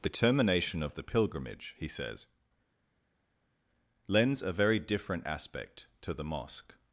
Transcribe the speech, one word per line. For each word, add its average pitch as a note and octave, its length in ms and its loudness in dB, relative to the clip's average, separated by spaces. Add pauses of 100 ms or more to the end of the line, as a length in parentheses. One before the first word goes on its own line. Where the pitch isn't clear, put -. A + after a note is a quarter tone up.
"The G2 60 -2
termination G#2+ 720 4
of D2+ 140 -4
the - 80 -8
pilgrimage," D2+ 720 -2
he D#2 100 -6
says, A#1 380 -8 (1800)
"lends A#2 340 4
a F#2 120 -4
very G#2 240 4
different G2 480 -2
aspect - 600 -8 (140)
to E2+ 140 -6
the D2+ 100 -6
mosque. D2+ 500 -8 (180)